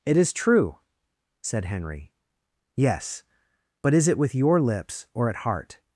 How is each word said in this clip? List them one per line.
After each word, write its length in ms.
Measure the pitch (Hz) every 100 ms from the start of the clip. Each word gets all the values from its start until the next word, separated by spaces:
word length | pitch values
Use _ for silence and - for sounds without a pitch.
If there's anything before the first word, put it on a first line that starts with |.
"It 120 | - 156
is 160 | 175
true," 440 | - - 233 95 - _ _ _ _ _ _
said 240 | - 113
Henry. 480 | 92 98 80 73 76 _ _ _ _ _ _
"Yes, 480 | - 131 85 - - _ _ _ _ _ _
but 120 | 139
is 140 | 156 156
it 100 | 147
with 160 | 143
your 280 | 127 143 175
lips 460 | 127 101 - - -
or 160 | - 117
at 80 | 101
heart?" 440 | 120 92 - - _